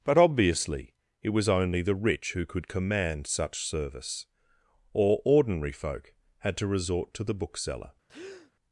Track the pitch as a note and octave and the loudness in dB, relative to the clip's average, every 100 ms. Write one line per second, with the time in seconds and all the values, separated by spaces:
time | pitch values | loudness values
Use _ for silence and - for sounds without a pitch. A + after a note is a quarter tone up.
0 | - D3 F3 C3+ F#2 E2 - C#2 - _ | 4 6 6 6 4 4 -2 -6 -8 _
1 | _ _ A2 G#2+ G#2 F#2 F#2 F2 F2 F#2+ | _ _ -2 2 4 2 2 0 0 0
2 | G#2+ D2+ - F2+ E2+ F#2 D#2+ F#2+ F#2 G#2 | 0 0 -4 -6 -4 -6 -6 -4 -2 0
3 | E2+ D2+ D2+ - D#2 - - D#2+ C#2+ C2 | -2 -4 -6 -4 -4 -6 -6 -4 -6 -8
4 | - - - _ _ _ _ _ _ A2 | -12 -12 -14 _ _ _ _ _ _ 2
5 | G2+ G#2+ B2+ D3 B2 F2 D2 - D#2 C2+ | 4 2 4 4 4 -2 -4 -6 -8 -8
6 | - _ _ _ G#2 F2 G2+ G2 F2 F2+ | -14 _ _ _ -6 -4 -2 -2 -2 -4
7 | - - A2 G2+ E2+ - - B1+ G1+ _ | -4 -8 -6 -4 -6 -8 -8 -8 -12 _
8 | _ - F#4+ F#4 D#4+ _ _ | _ -18 -16 -16 _ _ _